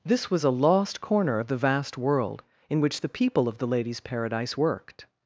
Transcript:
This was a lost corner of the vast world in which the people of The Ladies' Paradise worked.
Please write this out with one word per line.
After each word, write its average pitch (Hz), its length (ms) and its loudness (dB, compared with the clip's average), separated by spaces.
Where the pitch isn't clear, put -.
This 240 280 0
was 170 120 2
a 143 60 4
lost 160 500 2
corner 175 400 0
of 117 120 -2
the 135 80 -2
vast 139 400 0
world 123 460 -2
in 151 100 0
which 147 220 0
the 160 80 -4
people 165 400 2
of 113 100 -8
The 127 80 -2
Ladies' 120 320 -2
Paradise 113 580 -4
worked. 139 520 -4